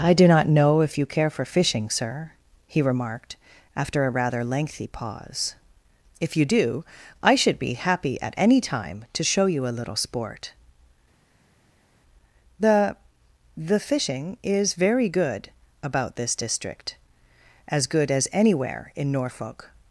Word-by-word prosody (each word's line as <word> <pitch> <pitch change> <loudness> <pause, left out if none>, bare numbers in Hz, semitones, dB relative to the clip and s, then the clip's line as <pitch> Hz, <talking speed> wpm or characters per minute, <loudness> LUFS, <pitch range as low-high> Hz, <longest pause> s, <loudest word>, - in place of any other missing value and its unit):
"I 175 +1 +7
do 180 0 +8
not 160 -2 +6
know 150 +1 +6
if 155 -2 -1
you 145 - +1
care 155 +3 0
for 135 -3 -6
fishing, 125 -8 +1
sir," 140 +8 -4 0.3
he 160 - 0
remarked, 125 -4 -3 0.4
after 140 -2 -1
a 130 -2 -2
rather 125 -1 -1
lengthy 135 +5 -4
pause. - - -6 0.7
"If 165 +1 -4
you 155 - +4
do, 145 - +1 0.4
I 245 - +7
should 260 - +3
be - - -4
happy 145 -3 -1
at - - -7
any 245 +8 +5
time 105 - -6
to 165 - -2
show 195 +4 +3
you 145 -9 -1
a 120 -1 -5
little 120 -2 -8
sport. 115 -1 -5 2.1
The 210 -1 +4 0.6
The 205 +7 0
fishing 195 - -3
is 200 -1 +1
very 220 +7 +2
good 175 - -2 0.3
about - - -4
this 120 0 -1
district 115 - -5 0.7
as 150 -3 +1
good 145 +1 0
as 135 -1 +2
anywhere 190 - +1
in 140 - -3
Norfolk." 125 - -7
150 Hz, 145 wpm, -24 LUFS, 125-185 Hz, 2.1 s, do